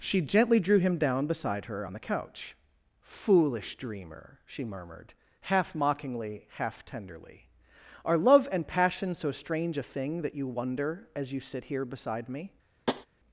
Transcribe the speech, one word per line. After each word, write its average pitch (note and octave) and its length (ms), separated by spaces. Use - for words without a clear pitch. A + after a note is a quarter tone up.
She - 160
gently A3 400
drew F#3+ 200
him F3+ 180
down C#3 300
beside G#2+ 380
her G2+ 200
on F#2+ 100
the G#2+ 60
couch. - 560
"Foolish D3+ 720
dreamer!" G2 720
she - 160
murmured, F2 500
half F#3+ 340
mockingly, B2+ 760
half - 340
tenderly. F#2 640
"Are E3 120
love B3 360
and F3 120
passion F3+ 480
so D3+ 200
strange D#3+ 440
a C3+ 60
thing D3 380
that D3 160
you C#3 100
wonder C3 720
as C3+ 160
you C3+ 80
sit - 240
here C3+ 200
beside B2 440
me?" D3 240